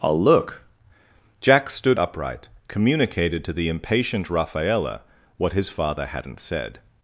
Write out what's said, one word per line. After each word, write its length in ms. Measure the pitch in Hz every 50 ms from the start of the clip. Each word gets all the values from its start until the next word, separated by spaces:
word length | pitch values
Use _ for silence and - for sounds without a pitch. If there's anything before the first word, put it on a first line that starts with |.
"I'll 180 | - 76 78 80
look." 440 | 95 131 170 - - - - - - _ _ _ _ _ _ _ _ _ _ _ _ _ _ _
Jack 300 | - 131 135 139 139 -
stood 300 | - - - 131 127
upright, 520 | - 87 - - 80 73 65 60 - - - - - _ -
communicated 760 | - 101 104 123 151 156 131 - - 95 85 85 82 82 -
to 80 | -
the 160 | 80 87 85 82
impatient 600 | 82 82 - - 110 120 120 - - 101 87 -
Rafaela 720 | 87 82 78 - - 78 80 95 113 107 80 62 52 - - _ _ _ _ _ _
what 160 | - 87 85
his 160 | 82 98 95 -
father 380 | - - 80 76 73 71 71
hadn't 340 | 67 - 67 60 67 58 -
said. 400 | - - 90 76 58 53 58 - _ _ _ _